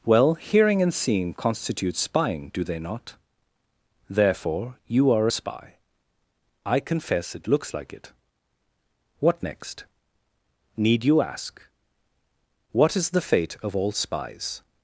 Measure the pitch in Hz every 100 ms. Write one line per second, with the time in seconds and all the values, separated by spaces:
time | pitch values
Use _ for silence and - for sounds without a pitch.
0 | - 113 139 165 - 208 214 196 180 -
1 | - 101 87 80 113 110 - - 92 -
2 | - 151 147 80 71 - 85 82 82 113
3 | - - _ _ _ _ _ _ _ _
4 | _ 101 101 90 82 82 120 - _ 120
5 | 139 110 110 - - - - _ _ _
6 | _ _ _ _ _ _ 101 131 - 165
7 | - 90 - 85 107 143 - 76 69 -
8 | - _ _ _ _ _ _ _ _ _
9 | _ _ 156 - 82 - - - - _
10 | _ _ _ _ _ _ _ - 107 117
11 | 123 156 80 - - - _ _ _ _
12 | _ _ _ _ _ _ _ 110 156 196
13 | - 175 - 98 82 - 107 95 101 -
14 | - 78 60 53 - - _ _